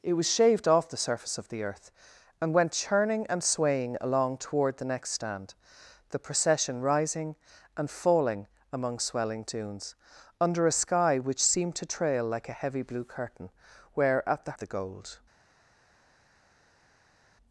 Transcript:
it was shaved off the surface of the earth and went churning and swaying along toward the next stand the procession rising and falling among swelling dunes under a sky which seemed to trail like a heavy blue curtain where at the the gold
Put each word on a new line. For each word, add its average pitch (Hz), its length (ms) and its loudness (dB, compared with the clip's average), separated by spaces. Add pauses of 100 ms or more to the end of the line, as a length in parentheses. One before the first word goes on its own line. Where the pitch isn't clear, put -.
it 175 100 -2
was 165 140 0
shaved 226 400 4
off 160 220 4
the 127 80 -10
surface - 400 -4
of 110 120 -14
the 113 120 -6
earth 101 300 -8 (500)
and 160 140 0
went 175 160 6
churning 214 560 0
and 180 160 -2
swaying 135 580 2
along 131 380 0
toward 139 380 0
the 131 140 -4
next 127 200 -4
stand 98 420 -6 (560)
the - 80 -6
procession 143 640 0
rising 151 540 0 (420)
and 151 100 -2
falling 135 600 2 (260)
among 123 240 -4
swelling 110 460 -4
dunes 104 500 -8 (460)
under 170 260 2
a 160 120 4
sky 170 420 2
which 131 240 -2
seemed 175 320 2
to - 100 -6
trail 135 400 0
like 117 240 -4
a 117 100 -12
heavy 135 220 -2
blue 123 220 -6
curtain 117 480 -10 (420)
where 135 340 2
at 143 180 -2
the 147 120 -6
the 104 100 -10
gold 98 540 -8 (2250)